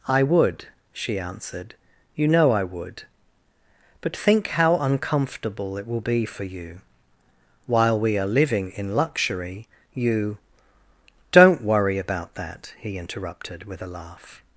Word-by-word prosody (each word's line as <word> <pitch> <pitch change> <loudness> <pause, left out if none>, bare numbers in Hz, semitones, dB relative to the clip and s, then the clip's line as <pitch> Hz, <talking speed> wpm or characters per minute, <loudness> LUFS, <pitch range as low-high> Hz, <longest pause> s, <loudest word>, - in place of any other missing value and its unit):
"I 135 +1 +3
would," 135 - +2 0.3
she - - -4
answered, 90 -1 -10 0.4
"you 150 0 +1
know 160 -3 +5
I 105 -4 +1
would. 90 -2 -10 1.0
But - - -5
think 210 0 +2
how 165 +1 +3
uncomfortable 135 - -3
it 100 - -9
will 115 0 -4
be 120 +1 -1
for 100 - -9
you. 90 -2 -12 0.9
While 115 -2 +3
we 110 -1 0
are 95 - -2
living 110 -5 +1
in 100 +1 -8
luxury, 100 - -2 0.3
you" 110 -4 -2 0.9
"Don't 180 -5 +10
worry 105 -2 +1
about 90 -2 -6
that," - - -11
he 100 -4 -8
interrupted 85 -1 -10
with - - -13
a 90 - -8
laugh. 85 -1 -15
105 Hz, 135 wpm, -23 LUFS, 95-135 Hz, 1.0 s, Don't